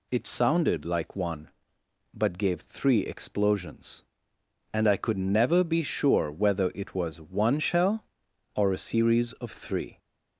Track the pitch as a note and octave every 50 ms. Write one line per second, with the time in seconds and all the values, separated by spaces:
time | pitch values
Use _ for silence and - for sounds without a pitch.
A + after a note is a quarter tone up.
0 | _ _ B2+ A#2 - - - - B2 A#2+ D3+ F3+ D#3+ A2+ F2+ D#2 D2 E2 F2 E2+
1 | E2 _ - G2 F2+ E2+ E2 D2+ D2+ C#2+ _ _ _ _ _ _ _ _ _ _
2 | _ _ - G#2 A2 G2+ F2 F#2 G#2 F#2+ F2+ D#2+ - - - - - C#3 B2+ G#2+
3 | - - - - - - _ G#2 G2+ G#2 G#2 G2 F2 E2 C2 - - - - -
4 | _ _ _ _ _ _ _ _ _ _ _ _ _ _ - G#2+ A2 G#2+ G2+ F#2+
5 | - - G#2+ F#2+ F#2 F#2+ G2+ G#2+ A#2+ C3 E3 F3+ F3+ D#3+ D#3+ E3+ D3+ - - -
6 | - C#3+ A#2 F#2 D#2+ D2 D2+ E2 G#2 G#2 G2 F#2+ F#2+ F2+ - F#2+ G2 - - F#2+
7 | F2 E2 D#2 D#2+ D#2+ E2 F#2 G2 G#2+ A#2 C3+ D3+ D3+ - - F3 F3+ G3 A3 A3
8 | _ _ _ _ _ _ _ _ _ _ _ - G#2 G2 F#2+ F#2 - - - A2+
9 | A2+ A#2 A#2 A#2 A#2+ A#2 - - B2 A2+ - - - - G2 F2+ C#2+ - - _
10 | _ _ _ _ _ _ _